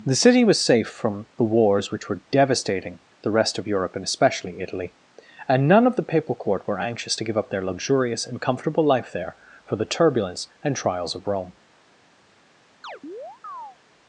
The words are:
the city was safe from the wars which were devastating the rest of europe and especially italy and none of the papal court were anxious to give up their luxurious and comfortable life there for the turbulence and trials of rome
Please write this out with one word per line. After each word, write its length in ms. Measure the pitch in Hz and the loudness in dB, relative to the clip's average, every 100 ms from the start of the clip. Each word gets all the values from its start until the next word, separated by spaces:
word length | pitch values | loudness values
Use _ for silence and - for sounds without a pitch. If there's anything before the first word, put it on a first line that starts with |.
the 120 | 143 | 0
city 280 | 131 240 247 | 4 6 6
was 160 | 226 170 | 4 4
safe 300 | - 120 104 | 4 4 2
from 380 | - 113 101 110 - | -4 -4 -4 -12 -2
the 60 | |
wars 480 | 113 113 107 101 101 | 2 4 4 4 0
which 180 | 104 - | -8 -6
were 120 | 95 _ | -8 _
devastating 680 | 131 135 120 - 95 87 87 _ _ | 2 4 2 -2 -4 -6 -16 _ _
the 80 | 117 | 0
rest 300 | 110 107 - | 2 0 -2
of 80 | 98 | -4
europe 280 | 98 90 | -2 -2
and 80 | 98 | -6
especially 560 | 92 - 135 - 95 90 | -8 2 2 2 -10 -10
italy 360 | 92 92 90 _ _ - - - - | -8 -8 -10 _ _ -20 -20 -14 -2
and 200 | 131 139 | 2 6
none 180 | 208 | 6
of 100 | 247 | 6
the 60 | 240 | 0
papal 320 | - 160 - | -2 -2 -2
court 340 | 123 - 92 - | -6 -2 -2 -2
were 120 | 95 | -4
anxious 360 | 101 117 113 - | -4 -6 -8 -6
to 80 | |
give 120 | 110 107 | -2 -2
up 140 | - | -2
their 140 | 98 | -4
luxurious 640 | 95 90 - 135 123 113 - | -4 -6 0 0 0 -4 -8
and 140 | 120 | -4
comfortable 440 | - 123 160 156 | -2 -2 -2 0
life 280 | 151 127 - | 2 2 -2
there 240 | 90 - - - - - | -8 -8 -12 -20 -20 -8
for 100 | 104 | -4
the 80 | |
turbulence 640 | 110 - 165 123 95 87 - _ | -4 2 2 2 -4 -8 -14 _
and 100 | 147 | -6
trials 400 | 127 - 90 85 | -2 -2 -4 -6
of 140 | - 98 | -6 -4
rome 240 | 98 92 _ _ _ _ _ _ _ _ _ _ _ _ _ - - 294 427 622 960 - 988 855 740 _ _ | -4 -6 _ _ _ _ _ _ _ _ _ _ _ _ _ -18 -16 -14 -14 -14 -16 -16 -14 -16 -20 _ _